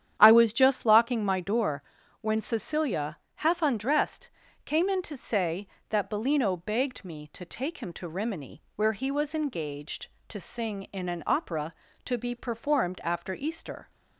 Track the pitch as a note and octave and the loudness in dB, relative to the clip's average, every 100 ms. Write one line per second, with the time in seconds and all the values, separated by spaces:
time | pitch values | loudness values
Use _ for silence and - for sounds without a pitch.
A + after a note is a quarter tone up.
0 | _ _ A3 A#3 A3+ - C4 C4 A#3 G#3+ | _ _ 10 10 6 6 4 4 4 6
1 | A#3 A#3+ G3+ F#3 F3+ A3+ F#3+ C#3+ _ _ | 4 -2 0 -2 0 0 0 -2 _ _
2 | _ _ G#3+ A3 - A3 - D4+ D4+ E3 | _ _ 0 0 0 -4 0 0 0 0
3 | D3 - _ - D#4 F4 D4+ A3+ A3 D4+ | -4 -8 _ -2 0 2 0 0 0 0
4 | F3 - - _ - _ - D#4 F#4+ F#4+ | 0 -4 -20 _ -20 _ -2 0 2 0
5 | F4+ C#4 - G#3 F3 F3 G3+ - _ G#3 | -2 -10 -2 0 0 -2 -8 -20 _ -2
6 | - G#3 A#3+ D4 A3+ F3+ - A3 C4+ - | -2 -2 0 2 2 -2 -2 -2 -2 -4
7 | F#3 D3+ D3+ - F3+ - C#4 - G3 - | -10 -10 -12 -12 -12 -6 -6 -4 -10 -8
8 | F3 E3+ A#3 F3 B2 - _ - G#3+ G#3 | -8 -4 -4 -6 -8 -14 _ -2 -2 0
9 | C4+ C#4+ D4 D#4 D4+ F3 D3+ C#3+ D3+ - | -2 -2 -2 -2 -2 -2 -4 -6 -10 -10
10 | - _ _ G3 - - A3+ G3+ - F#3+ | -12 _ _ -10 -8 -6 -4 -4 -6 -6
11 | F3+ F3 - D4 - D#3+ D#3 - _ _ | -4 -4 0 -2 0 -4 -4 -10 _ _
12 | - B3 A#3+ A#3+ - A3 C#4+ C#4+ F3+ F3+ | -6 -4 -4 -6 -6 -6 0 0 0 -2
13 | E3 F3 - F#3 D4+ D#4+ - - - _ | -4 -4 -4 -4 -4 -6 -10 -10 -12 _
14 | _ | _